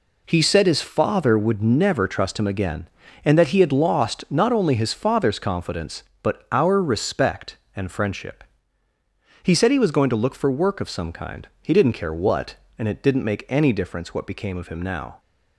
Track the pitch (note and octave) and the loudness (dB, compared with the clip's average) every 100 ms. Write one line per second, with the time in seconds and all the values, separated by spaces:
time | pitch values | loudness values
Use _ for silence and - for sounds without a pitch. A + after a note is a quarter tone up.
0 | _ _ - E3 D#3 G3 G3 C#3 - - | _ _ 0 2 4 4 4 2 -2 -2
1 | E3 G#3 C3+ A2 G#2+ G#2 A2 B2+ G3+ D#3 | 0 2 2 2 2 0 2 2 2 0
2 | F#2+ - F#2+ - G2+ G2 F#2 D#2 D#2+ _ | -2 -2 -4 -2 -4 -2 -4 -4 -10 _
3 | - - D3+ D#3 D#3 F#3+ E3+ C3+ E3 E3 | -20 -6 2 4 4 4 4 2 2 0
4 | A2 - - C#3+ A3+ A#3 E3+ A#2 A2+ - | -2 -4 -4 0 2 2 2 0 -2 -2
5 | G#3+ A#3 A#2+ - A2+ F2+ - E2+ D#2 - | -2 0 0 -2 -4 -4 -6 -8 -8 -14
6 | _ _ G#2+ - _ A#2+ E3+ G3 E3 G#2 | _ _ -6 -6 _ 0 2 0 0 -2
7 | - - C3 - - - _ - F#2 - | -4 -2 -2 -2 -16 -20 _ -10 -8 -4
8 | G#2 F#2+ - - - _ _ _ _ _ | -4 -4 -12 -16 -20 _ _ _ _ _
9 | _ _ _ _ - E3+ A#3 C#4 G3+ D3 | _ _ _ _ 0 4 4 4 2 2
10 | C#3 A#2 B2 - C#3 C3 F#3+ G3 - - | 2 2 -2 0 -2 0 -2 -4 -8 -6
11 | E2 - D#2 - - _ - F3+ D3+ - | -8 -8 -12 -12 -16 _ 2 4 4 0
12 | D#2+ E2 G2+ E2 - - _ - G#2+ G2+ | -6 -2 0 0 -4 -14 _ -6 -6 0
13 | C#3 C3 G#2+ G#2 - C3+ D#3 F#2+ F2+ F2 | 0 0 -2 -4 -2 2 2 0 -4 -8
14 | F2 - - G2 G2+ F2+ E2+ E2+ F#2 F2 | -8 -10 -10 -8 -8 -8 -8 -8 -6 -6
15 | B1+ - _ _ _ | -10 -16 _ _ _